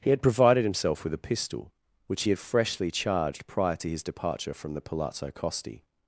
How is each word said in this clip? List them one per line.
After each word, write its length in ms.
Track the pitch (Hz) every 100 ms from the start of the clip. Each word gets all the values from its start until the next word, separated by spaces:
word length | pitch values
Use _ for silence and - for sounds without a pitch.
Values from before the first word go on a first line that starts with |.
He 80 | -
had 120 | 135
provided 420 | 135 113 120 127
himself 400 | 110 92 87 76
with 100 | 80
a 140 | 78 -
pistol, 440 | 117 - 57 - _ _ _ -
which 160 | 95
he 80 | 107
had 100 | 95
freshly 520 | - 120 113 - 90
charged 560 | - 110 92 76 - -
prior 280 | - 92 82
to 120 | 85
his 120 | 80
departure 520 | - - 87 - -
from 200 | 71 76
the 80 | 76
Palazzo 500 | - 80 73 - 71
Costi. 520 | - 85 - - 53 _ _